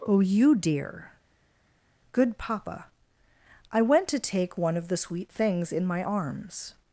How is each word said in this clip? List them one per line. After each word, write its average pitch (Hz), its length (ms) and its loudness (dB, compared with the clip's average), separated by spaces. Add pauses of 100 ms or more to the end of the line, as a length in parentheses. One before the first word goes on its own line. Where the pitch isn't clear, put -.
"Oh 202 120 6
you 208 360 6
dear, 160 560 -4 (1000)
good 247 240 2
papa. - 520 -10 (840)
I 220 80 2
went 294 280 4
to 277 120 -2
take 180 380 -2
one 170 180 0
of 170 120 -6
the 175 100 0
sweet - 360 -8
things 180 400 -2
in 170 140 -2
my 180 180 -2
arms." 175 720 -6 (180)